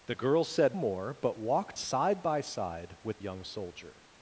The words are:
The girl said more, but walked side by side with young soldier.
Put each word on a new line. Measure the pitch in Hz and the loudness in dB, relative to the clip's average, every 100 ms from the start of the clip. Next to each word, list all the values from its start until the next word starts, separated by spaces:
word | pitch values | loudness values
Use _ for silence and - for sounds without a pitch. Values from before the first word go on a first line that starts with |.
| - | -6
The | |
girl | - 127 160 | -2 4 4
said | 160 - 139 | 4 4 4
more, | 180 123 92 101 147 | 4 0 0 -4 0
but | 123 110 | -2 0
walked | 110 151 202 | 0 0 0
side | - - 131 170 196 | -8 -2 2 2 2
by | 170 151 | 0 -2
side | 131 - 92 85 85 - | -2 -4 -4 -6 -10 -8
with | 113 104 | -6 -4
young | 98 92 | -6 -8
soldier. | 90 107 92 - 85 - - - | -8 -8 -8 -10 -18 -20 -20 -20